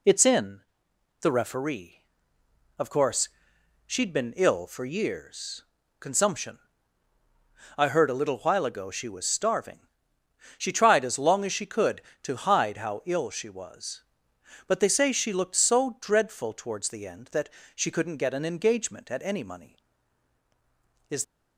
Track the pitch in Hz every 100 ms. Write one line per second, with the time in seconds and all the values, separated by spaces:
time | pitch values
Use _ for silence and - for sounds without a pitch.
0 | - 190 254 233 98 98 _ _ _ _
1 | _ _ 170 123 110 127 143 120 87 _
2 | _ _ _ _ _ _ _ - 139 151
3 | 131 - - _ _ _ _ _ _ -
4 | 226 147 120 147 180 92 87 - 127 185
5 | 170 85 71 - - - _ _ _ _
6 | 139 127 202 151 117 - _ _ _ _
7 | _ _ _ _ _ _ - - 143 151
8 | 147 127 147 127 156 196 131 104 95 -
9 | 123 92 - - 214 196 - - _ _
10 | _ _ _ _ - - - - 226 165
11 | 127 123 147 196 196 - 208 - 160 98
12 | - _ - 123 185 190 110 101 107 104
13 | 175 175 117 - 110 95 87 - - -
14 | _ _ _ _ _ - _ 185 202 -
15 | 277 240 226 185 180 - - 240 262 220
16 | - 208 214 - 113 104 123 104 - 110
17 | 101 87 127 156 147 - - - 165 170
18 | 165 143 135 135 160 170 220 233 - 101
19 | - 123 180 202 101 90 69 _ _ _
20 | _ _ _ _ _ _ _ _ _ _
21 | _ 139 - _ _